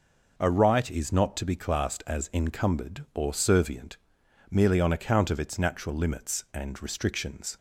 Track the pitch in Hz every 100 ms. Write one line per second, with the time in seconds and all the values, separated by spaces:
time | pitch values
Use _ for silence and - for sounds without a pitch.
0 | _ _ _ _ 92 90 107 123 123 85
1 | 76 92 104 - 90 90 - 76 67 -
2 | - 76 - 87 80 - 104 80 67 104
3 | 147 - 73 - - 92 78 62 - -
4 | _ _ _ _ _ 98 101 92 85 82
5 | - 110 90 78 78 - 90 - - 76
6 | 82 73 - - - 71 69 67 71 -
7 | 104 - 73 69 - -